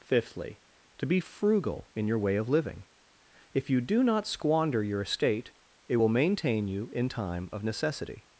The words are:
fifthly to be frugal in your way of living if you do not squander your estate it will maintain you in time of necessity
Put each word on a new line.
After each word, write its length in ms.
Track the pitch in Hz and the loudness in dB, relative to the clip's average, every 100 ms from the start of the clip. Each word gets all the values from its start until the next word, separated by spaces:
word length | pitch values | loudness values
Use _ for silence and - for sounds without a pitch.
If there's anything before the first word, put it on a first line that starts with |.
fifthly 600 | - 123 - - 65 107 _ _ _ - | 4 2 2 -10 -10 -12 _ _ _ -6
to 80 | |
be 140 | 135 185 | 0 0
frugal 720 | - - 208 214 120 76 - | -2 -2 2 2 0 -6 -8
in 140 | - 107 | -4 0
your 100 | 113 | 0
way 180 | 101 | 2
of 140 | 101 110 | 0 2
living 380 | 147 143 90 - _ _ _ _ - - | 0 0 -12 -18 _ _ _ _ -20 -6
if 160 | 135 - | -4 0
you 120 | 127 | 0
do 220 | 123 220 | 2 2
not 220 | 254 214 | 4 2
squander 560 | 202 - 151 160 160 117 | -2 -4 0 2 2 0
your 200 | 104 101 | 0 -2
estate 500 | 101 - 139 110 - _ _ _ - | -4 0 0 0 -4 _ _ _ 0
it 100 | 120 | 4
will 120 | 113 | 4
maintain 600 | 117 160 202 139 110 101 | 4 2 2 0 0 0
you 220 | 98 113 | -4 -4
in 160 | - 123 | -4 -2
time 420 | - 95 87 90 | -2 -4 -4 -6
of 120 | 101 | -4
necessity 640 | 107 107 151 151 - - _ | -4 -2 -4 -4 -8 -10 _